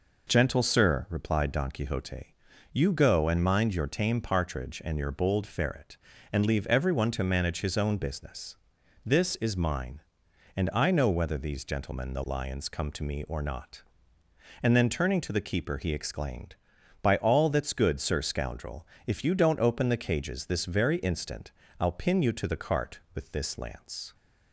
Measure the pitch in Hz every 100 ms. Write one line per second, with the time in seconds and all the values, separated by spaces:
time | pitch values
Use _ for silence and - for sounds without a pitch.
0 | _ _ - 123 123 127 120 - 98 69
1 | - 80 - 76 73 76 67 - 69 67
2 | - 65 - _ _ - - 127 180 160
3 | 139 87 78 85 90 98 113 90 71 -
4 | 107 117 - 95 87 67 65 - 78 76
5 | 71 69 90 104 101 - 73 - - -
6 | - - - 107 104 110 101 131 180 147
7 | 113 - 95 92 87 85 95 107 104 104
8 | 69 - - - - - _ _ _ _
9 | 110 147 180 - 117 92 82 69 62 73
10 | _ _ _ _ _ - 90 107 147 180
11 | 120 85 82 73 76 67 - 69 - 65
12 | 64 65 65 67 65 67 - - 78 -
13 | 73 71 - 78 73 64 - - _ _
14 | _ _ _ _ - - 120 120 120 -
15 | 180 190 - 101 - 92 80 71 82 73
16 | - - 73 62 - - _ _ _ _
17 | 101 98 110 135 156 147 143 - 98 71
18 | - 78 - - 65 60 - 67 - -
19 | - 104 151 185 165 160 120 117 123 120
20 | - 78 67 64 - 87 - 92 123 175
21 | 92 82 - 55 - _ - - 90 -
22 | - 190 131 - 95 80 - 76 60 -
23 | _ - - 76 67 - 58 - - -
24 | - _ _ _ _